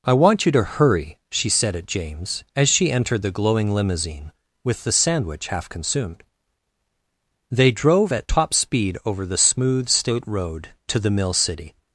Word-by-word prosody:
"I 125 - +2
want 190 - +5
you - - +5
to 140 - +4
hurry," 125 - 0
she - - -1
said - - +2
at 85 0 -9
James 90 -2 -6
as 140 0 +3
she 180 +3 +4
entered 120 -3 -1
the 100 -1 -4
glowing 105 +1 -1
limousine 85 -7 -4 0.3
with - - -4
the - - -4
sandwich 135 - +1
half - - -7
consumed. 85 - -5 1.3
They 130 +1 +5
drove 170 - +2
at - - -4
top 160 -1 0
speed 100 -9 +1
over 95 -3 -5
the 90 -1 -6
smooth, 130 -1 +3
state 120 -1 +2
road 90 -6 -7 0.2
to 120 - -1
the 110 0 -1
mill 100 -2 -1
city. 85 -3 -1
105 Hz, 170 wpm, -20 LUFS, 90-130 Hz, 1.3 s, want